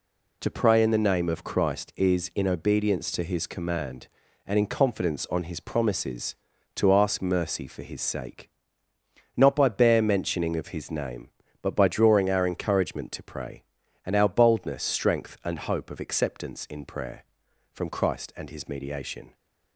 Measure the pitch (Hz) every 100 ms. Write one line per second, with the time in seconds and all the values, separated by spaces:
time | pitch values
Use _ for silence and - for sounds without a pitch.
0 | _ _ _ _ - - 117 113 113 110
1 | 104 92 85 80 - - 80 69 - -
2 | 95 90 87 - 95 87 104 104 104 92
3 | - - 85 87 - - 85 85 69 65
4 | - _ _ _ - 104 104 - 131 -
5 | 90 73 - 87 82 85 - 117 113 95
6 | 67 62 - - _ _ _ - 98 98
7 | 104 - 92 90 80 - 67 - 69 73
8 | - 73 62 - - _ _ _ _ _
9 | _ _ _ - 139 143 131 104 120 113
10 | 107 101 82 92 85 82 - 80 - 78
11 | 67 60 58 _ _ _ 95 95 95 -
12 | 113 104 95 95 92 87 - 98 90 76
13 | 62 - - 67 58 53 _ _ _ _
14 | - 104 104 92 117 113 78 67 - -
15 | 104 80 - - 87 85 - 90 - -
16 | - - 113 - 71 57 - 73 71 71
17 | 64 55 _ _ _ _ _ - 87 -
18 | 95 67 - - 78 78 - 69 67 69
19 | 67 - - _ _ _ _